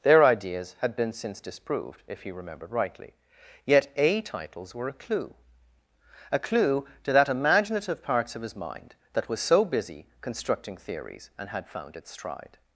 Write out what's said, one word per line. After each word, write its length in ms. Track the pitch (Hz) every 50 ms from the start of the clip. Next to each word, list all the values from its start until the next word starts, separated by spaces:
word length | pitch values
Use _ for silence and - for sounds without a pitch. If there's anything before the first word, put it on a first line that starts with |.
| -
Their 200 | 139 156 160 151
ideas 520 | 131 120 104 98 92 87 90 90 - - _
had 160 | - 123 113
been 180 | - 117 113 110
since 260 | - - 107 98 -
disproved, 640 | - - - - _ - 147 113 60 64 - - _
if 160 | - 101 - -
he 80 | 101
remembered 400 | 90 90 90 87 80 69 80 92
rightly, 420 | 117 117 104 92 - - - - _ _ _ _ _ _ - - - _ _
yet 220 | - 143 139 - - _
a 260 | 143 143 160 196 220
titles 520 | 214 - - 92 78 76 - 87 92 92 -
were 140 | 120 123
a 60 | 135 139
clue 420 | _ - - 226 180 113 - - _ _ _ _ _ _ _ _ _ _ _ _ _ _ _ - - - -
a 80 | - 139
clue 460 | - - 226 240 208 143 139 139 135 - - - _
to 80 | -
that 180 | 131 139 143 143
imaginative 720 | 131 127 139 151 170 202 208 208 220 208 202 - 160 -
parts 340 | - - 127 120 117 - -
of 60 | 117
his 140 | 113 107 -
mind 400 | 101 87 76 - - - - - _ _ _ _
that 140 | 113 -
was 140 | - 117 -
so 240 | - - 170 190 220
busy 420 | 180 143 117 98 - 80 73 - _ _ _
constructing 560 | - 131 113 - - - 113 - - 107 95
theories 520 | - - - 90 78 64 50 50 50 - - _
and 120 | - 101 98
had 180 | - 98 92
found 280 | - - - 73 71 78
its 160 | 80 _ -
stride. 460 | - - - 87 73 - - - _ _ _ _ _